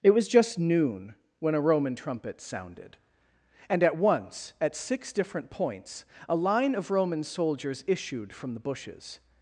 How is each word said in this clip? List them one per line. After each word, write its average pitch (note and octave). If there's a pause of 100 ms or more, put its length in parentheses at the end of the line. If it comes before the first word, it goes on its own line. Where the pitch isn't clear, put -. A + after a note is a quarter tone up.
It G3
was G#3+
just A#3
noon C#3+ (240)
when D#3
a D3+
Roman C#3+
trumpet A#2
sounded, F#2 (720)
and F3
at D#3+
once D#3+
at D3+
six -
different F3+
points A2+ (220)
a E3
line A3
of G3
Roman F#3
soldiers D3
issued B2
from B2+
the A#2
bushes. - (220)